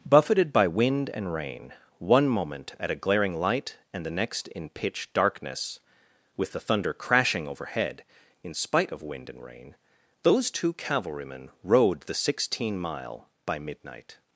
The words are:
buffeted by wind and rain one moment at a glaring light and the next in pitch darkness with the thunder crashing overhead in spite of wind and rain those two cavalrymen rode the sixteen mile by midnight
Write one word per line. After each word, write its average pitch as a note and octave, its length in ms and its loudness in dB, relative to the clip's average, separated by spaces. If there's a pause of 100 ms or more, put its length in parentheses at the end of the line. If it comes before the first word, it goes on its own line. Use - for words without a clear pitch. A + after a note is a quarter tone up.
buffeted C#3 460 6
by G#2 160 6
wind B2 460 2
and F#2+ 200 -4
rain C#2+ 400 -8 (260)
one B2 280 6
moment D#2 520 -2
at E2 120 -4
a D#2+ 40 0
glaring G2 400 2
light F#2+ 420 -2 (160)
and F2 120 -6
the D#2+ 60 -4
next F#2 380 -4
in E2 200 -10
pitch - 440 -8
darkness - 680 -2 (560)
with F#2+ 160 -2
the - 80 -8
thunder G2 340 0
crashing B2 540 2
overhead C#2+ 560 -6 (400)
in E2+ 100 -10
spite - 380 -2
of D2+ 120 -10
wind C2+ 260 -10
and B1 120 -16
rain B1 340 -18 (480)
those A3+ 280 4
two E3+ 220 -2
cavalrymen C#2+ 760 -6 (140)
rode G2 380 4
the - 120 -8
sixteen - 640 -4
mile C2+ 520 -8 (160)
by D#2+ 120 -2
midnight C#2+ 600 -12 (180)